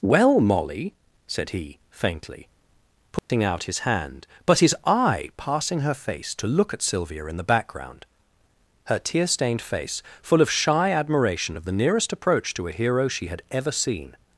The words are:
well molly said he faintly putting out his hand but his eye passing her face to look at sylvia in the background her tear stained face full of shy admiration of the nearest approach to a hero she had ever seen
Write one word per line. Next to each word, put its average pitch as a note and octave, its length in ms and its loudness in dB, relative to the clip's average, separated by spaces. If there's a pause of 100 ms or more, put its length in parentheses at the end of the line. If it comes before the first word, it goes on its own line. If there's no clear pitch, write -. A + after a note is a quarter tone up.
well G#3 380 6
molly G2+ 560 0 (320)
said - 240 -6
he D#2 300 -8 (120)
faintly - 560 -6 (640)
putting - 320 0
out F2+ 220 0
his - 140 -6
hand D2+ 480 -2 (180)
but F3 140 4
his - 160 4 (100)
eye F#3 500 2
passing D3 460 -4
her D3 120 0
face - 420 -8
to - 120 -6
look E3+ 260 2
at - 80 -8
sylvia D#2 440 -4
in D#2+ 120 -8
the F2 60 -6
background C#2 640 -2 (800)
her A2 120 0
tear E3+ 300 -2
stained A#2+ 340 0
face - 400 -6 (220)
full D#3+ 180 4
of C#3+ 80 6
shy E3 420 2
admiration C#3+ 680 0
of E2+ 80 -12
the F2+ 60 -4
nearest C#3 420 0
approach - 400 0
to F2 140 -6
a E2 40 -6
hero B2 360 0
she G#2+ 200 -4
had E2+ 240 -8
ever C3+ 200 -4
seen D2+ 440 -4 (240)